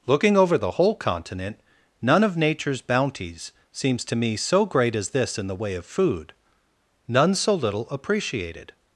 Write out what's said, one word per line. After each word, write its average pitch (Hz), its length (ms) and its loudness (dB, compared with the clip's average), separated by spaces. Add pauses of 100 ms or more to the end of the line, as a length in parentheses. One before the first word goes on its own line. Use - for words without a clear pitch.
Looking 202 280 4
over 180 220 6
the 104 140 0
whole 185 240 2
continent, 95 640 -4 (420)
none 151 220 4
of 202 120 0
Nature's 151 460 -2
bounties 120 680 -2 (200)
seems 127 340 -2
to - 100 -4
me 117 200 0
so 190 300 2
great 120 300 2
as 104 140 -4
this 123 280 -2
in 101 80 -6
the 95 100 -6
way 98 200 -4
of 87 100 -8
food, 110 480 -2 (760)
none 147 280 4
so 214 180 0
little 117 360 -2
appreciated. 123 840 -6 (220)